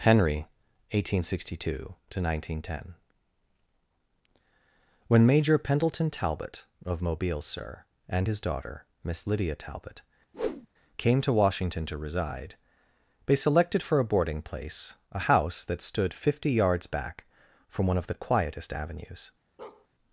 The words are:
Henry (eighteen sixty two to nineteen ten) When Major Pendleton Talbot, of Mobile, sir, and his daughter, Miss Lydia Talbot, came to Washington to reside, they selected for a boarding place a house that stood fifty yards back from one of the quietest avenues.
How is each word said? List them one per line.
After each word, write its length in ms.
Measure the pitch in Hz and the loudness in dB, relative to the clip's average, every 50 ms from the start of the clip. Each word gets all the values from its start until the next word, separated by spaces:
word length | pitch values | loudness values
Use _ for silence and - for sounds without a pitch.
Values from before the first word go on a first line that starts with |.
Henry 460 | - 113 113 110 92 78 76 76 76 _ _ _ _ _ _ _ _ _ - | 6 6 6 6 6 4 2 -2 -6 _ _ _ _ _ _ _ _ _ -2
(eighteen 280 | 104 95 - - 92 | -2 0 0 0 0
sixty 440 | 85 - 98 87 - - 87 80 - | 0 0 -2 -4 -4 -8 -8 -4 -4
two 260 | 82 71 65 67 - - _ _ _ | -4 -4 -4 -8 -12 -16 _ _ _
to 120 | - 98 | -6 -4
nineteen 420 | 90 85 80 78 - - 80 80 - | -2 -2 -2 -2 -4 -6 -8 -6 -6
ten) 320 | - 82 - - 85 85 _ _ _ _ _ _ _ _ _ _ _ _ _ _ _ _ _ _ _ _ _ _ _ _ _ _ _ _ _ _ _ _ _ _ _ _ _ _ _ _ _ _ | -6 -8 -8 -8 -14 -18 _ _ _ _ _ _ _ _ _ _ _ _ _ _ _ _ _ _ _ _ _ _ _ _ _ _ _ _ _ _ _ _ _ _ _ _ _ _ _ _ _ _
When 200 | - 117 113 113 | 4 6 8 8
Major 320 | 120 135 151 147 151 156 143 | 8 6 4 4 4 2 2
Pendleton 500 | - - 139 147 160 160 - - 165 156 | 2 0 0 2 2 0 0 -2 -4 -4
Talbot, 560 | - - - 82 78 - - - - - - _ _ _ - | -2 -2 -2 -2 -2 -4 -6 -12 -12 -16 -20 _ _ _ -6
of 200 | 90 87 80 87 | -6 -4 -2 0
Mobile, 360 | 85 80 78 92 90 80 73 | -2 -2 -2 -2 -2 -2 -2
sir, 440 | - - - - - 60 - - - _ _ _ _ - | -2 -4 -4 -4 -6 -12 -14 -16 -18 _ _ _ _ -4
and 180 | 90 92 95 | -2 0 0
his 140 | 110 107 104 | 0 -2 -2
daughter, 460 | - 87 73 67 - 60 - - - _ _ _ | -2 -4 -4 -4 -6 -10 -12 -12 -16 _ _ _
Miss 240 | - 85 82 - - | -6 -4 -4 -4 -2
Lydia 300 | 98 104 107 98 82 73 | -2 0 0 0 -2 -2
Talbot, 460 | - - - 69 - - - - - _ _ _ _ _ _ _ - - - - - - _ _ _ _ _ _ | -6 -8 -12 -12 -12 -12 -14 -16 -16 _ _ _ _ _ _ _ -4 -4 -4 -4 -6 -16 _ _ _ _ _ _
came 240 | - - 123 123 135 | -2 2 2 2 4
to 120 | 135 - 123 | 2 2 4
Washington 520 | 107 101 98 - - 92 87 - 87 80 | 4 4 4 2 0 -4 -2 -2 -4 -6
to 120 | - - | -6 -6
reside, 580 | 73 78 76 80 90 82 80 67 65 67 - - _ _ _ _ _ _ _ _ _ _ _ _ _ _ | -8 -6 -4 -2 -2 -2 -4 -6 -8 -10 -14 -16 _ _ _ _ _ _ _ _ _ _ _ _ _ _
they 80 | - 143 | 2 4
selected 480 | - - 151 143 170 175 - - 185 - | 4 4 4 6 4 4 4 0 -4 0
for 160 | - 160 143 | 2 2 2
a 60 | 123 | 2
boarding 360 | 110 107 95 82 80 76 78 | 4 4 2 2 2 -2 -4
place 540 | - - - 69 - 78 - - - - - _ _ _ | -6 -8 -10 -8 -8 -6 -4 -4 -6 -6 -10 _ _ _
a 80 | - 98 | -8 -4
house 440 | - - 143 101 76 85 - - - | 2 4 4 4 4 0 -4 -6 -4
that 180 | - 87 - - | -4 -2 -2 -2
stood 320 | - - - 98 87 - | -2 0 0 0 0 -2
fifty 360 | - - 147 - - - 151 | 0 0 0 0 2 -2 0
yards 360 | 127 113 101 90 90 87 - | 2 4 4 4 2 0 -2
back 380 | - - 71 65 - - - _ _ _ _ - _ _ _ _ | -4 -6 -6 -6 -6 -12 -14 _ _ _ _ -20 _ _ _ _
from 180 | _ - - 95 | _ -2 0 2
one 140 | 92 92 90 | 2 2 2
of 80 | 85 | 0
the 100 | - 87 | -2 -8
quietest 560 | _ - - 123 110 85 76 - 76 - - - | _ -2 0 2 2 2 0 -4 -8 -8 -6 -6
avenues. 560 | 76 76 82 82 78 - - - - - - _ _ _ _ _ - - - - _ _ _ _ _ _ _ | -6 -6 -6 -8 -12 -12 -12 -12 -14 -14 -14 _ _ _ _ _ -18 -18 -18 -18 _ _ _ _ _ _ _